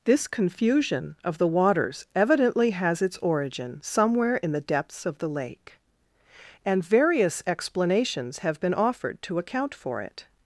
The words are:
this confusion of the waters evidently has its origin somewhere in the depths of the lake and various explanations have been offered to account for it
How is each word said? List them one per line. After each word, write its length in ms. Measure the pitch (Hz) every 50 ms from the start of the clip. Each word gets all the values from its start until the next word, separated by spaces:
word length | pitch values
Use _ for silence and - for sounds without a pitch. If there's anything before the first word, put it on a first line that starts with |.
| _
this 220 | 226 254 294 -
confusion 880 | - - - 196 180 - - 233 226 262 302 277 - 170 127 156 151 156 _ -
of 140 | 180 160
the 100 | - 180
waters 580 | 170 165 180 180 196 196 170 113 92 - - - _ _
evidently 560 | 180 202 240 311 294 254 240 - 240 233 233
has 300 | 196 175 185 170 170 165
its 160 | 190 185 - -
origin 600 | - 175 160 147 143 135 - - 123 123 127 147 -
somewhere 540 | - - 220 214 226 233 240 233 233 247
in 140 | - - 160
the 100 | 147 147
depths 440 | 143 - 156 143 147 _ - - -
of 140 | 180 143 _
the 100 | 170 156
lake 500 | 147 147 131 123 - _ _ - - _ _ _ _ _ _ _ _ _ _ _ - - - - - _ _
and 180 | 202 190 190 165
various 600 | - 220 233 294 339 349 277 196 170 - - -
explanations 960 | - 175 - - - _ 180 180 175 185 214 254 - - - 123 - 156 -
have 200 | - 165 156 -
been 140 | - 180 180
offered 480 | - 208 240 247 - - 120 - - -
to 140 | - 180
account 380 | 170 175 - - 254 277 285 -
for 260 | - - 135 123 107
it 240 | 104 - _ - - _ _ _ _